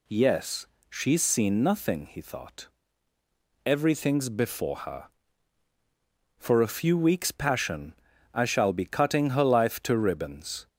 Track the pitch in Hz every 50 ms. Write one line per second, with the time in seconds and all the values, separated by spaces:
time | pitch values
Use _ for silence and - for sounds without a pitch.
0 | _ _ 107 107 123 131 95 78 - - - - - _ _ _ _ _ - -
1 | - 127 151 170 - - - 127 107 98 101 107 123 175 208 - - - 92 76
2 | 73 - - 85 - - - 65 62 - _ - - _ _ _ _ _ _ _
3 | _ _ _ _ _ _ _ _ _ _ _ _ _ - 143 147 151 160 156 -
4 | - 143 143 147 131 127 107 104 120 - - - 87 73 69 - - 69 69 65
5 | - - _ _ _ _ _ _ _ _ _ _ _ _ _ _ _ _ _ _
6 | _ _ _ _ _ _ _ _ - - 120 117 117 110 - - - 165 175 170
7 | 165 165 180 175 - - - - 143 143 131 - - - 85 76 71 80 - _
8 | _ _ _ _ _ _ - 117 123 117 - 131 110 98 92 90 92 - - -
9 | 147 - - 151 147 143 127 143 143 131 123 117 113 117 - - - - 123 113
10 | 110 98 87 73 80 71 69 71 - - - - - _ _